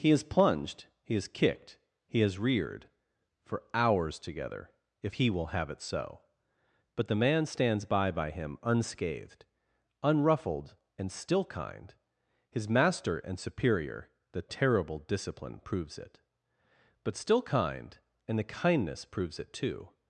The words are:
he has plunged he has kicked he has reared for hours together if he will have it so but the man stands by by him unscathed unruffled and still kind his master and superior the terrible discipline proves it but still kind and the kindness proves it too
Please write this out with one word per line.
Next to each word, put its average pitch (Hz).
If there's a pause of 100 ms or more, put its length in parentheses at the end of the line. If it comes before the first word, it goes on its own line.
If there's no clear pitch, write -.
he 156
has 147
plunged 110 (160)
he -
has 101
kicked - (300)
he 117
has 95
reared 95 (540)
for - (100)
hours 104
together 62 (320)
if 101
he 127
will 85
have 78
it -
so - (760)
but 113
the 110
man 151
stands 110
by 98
by 78
him 76
unscathed 98 (560)
unruffled 143 (220)
and 98
still -
kind 57 (560)
his 107
master 120
and 92
superior 78 (220)
the 92
terrible 92
discipline 76
proves 85
it - (800)
but 107
still 233
kind 78 (280)
and 113
the 104
kindness 127
proves 90
it -
too 98 (160)